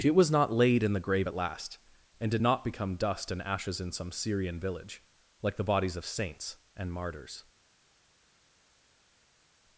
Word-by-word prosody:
It 150 +3 +6
was 180 -4 +8
not 145 -5 +5
laid 120 +1 +6
in 105 -1 +3
the 100 - +1
grave 95 +1 +1
at 90 - -4
last, 90 -4 -4 0.4
and 110 -1 0
did 115 0 +2
not 120 +2 +4
become 105 -5 -3
dust 100 +1 -2
and 90 -1 -4
ashes 100 0 -3
in 90 -2 -6
some 90 +1 -5
Syrian 90 -1 -2
village, 95 +1 -7 0.4
like - - -1
the - - -1
bodies 95 -3 +1
of 85 - -7
saints - - -5 0.2
and 90 -3 -6
martyrs. 85 -5 -8
95 Hz, 165 wpm, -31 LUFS, 90-110 Hz, 0.4 s, was